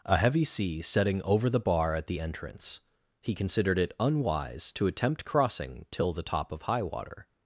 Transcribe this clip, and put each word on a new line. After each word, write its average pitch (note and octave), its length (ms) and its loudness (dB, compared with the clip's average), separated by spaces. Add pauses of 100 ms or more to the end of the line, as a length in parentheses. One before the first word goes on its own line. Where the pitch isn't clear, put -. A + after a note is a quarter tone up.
A F#2+ 120 4
heavy C3 260 4
sea F2 380 0
setting G2 400 2
over G#2+ 280 4
the A#2+ 100 2
bar E2 360 2
at D#2+ 120 -4
the E2+ 120 -2
entrance - 600 -8 (440)
he A2 120 -2
considered F#2+ 420 2
it F2+ 220 2
unwise G#2 720 0
to - 160 0
attempt B2 380 -2
crossing D2 680 -2
till F2+ 200 0
the E2 120 -6
top D2+ 280 -2
of D#2+ 120 -8
high A#2+ 180 -2
water. - 460 -8 (180)